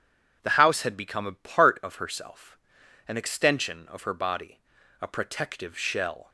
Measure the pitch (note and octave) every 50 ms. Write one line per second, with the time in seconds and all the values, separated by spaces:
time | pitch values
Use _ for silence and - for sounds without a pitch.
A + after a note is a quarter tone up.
0 | _ _ _ _ _ _ _ _ _ - - - D3 D#3+ D3+ - - B2 G2+ F#2+
1 | G2+ - - A2 G#2 G2+ F#2 _ _ - - - E3 C3 - - - F#2 - -
2 | F2+ - - - - - - - - - - _ _ _ _ _ - - - -
3 | _ - A2+ A#2 - - - - - D3 D3 C3 - - E2 E2 E2 - F2 -
4 | - - F#2 E2 F#2+ F#2 F2+ F2 - D#2+ - _ _ _ _ _ _ _ _ _
5 | - - - - G#2 - - - - - - - F#2+ E2+ E2 - - - - G#2
6 | F#2 E2+ D2+ B1+ - -